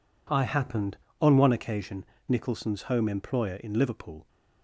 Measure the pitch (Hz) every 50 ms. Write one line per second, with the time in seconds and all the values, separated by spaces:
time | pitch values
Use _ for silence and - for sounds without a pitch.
0 | _ _ _ _ _ - 151 135 131 104 - 143 135 - - 110 101 98 - _
1 | _ _ _ _ 151 151 143 135 139 131 120 110 - - 110 104 95 - 98 98
2 | - _ _ _ _ - 127 113 - 123 117 - - 113 104 95 - - 127 120
3 | 113 107 101 98 - - - 127 113 98 92 98 - 107 104 113 135 120 110 _
4 | - 87 78 78 - _ _ _ _ _ _ _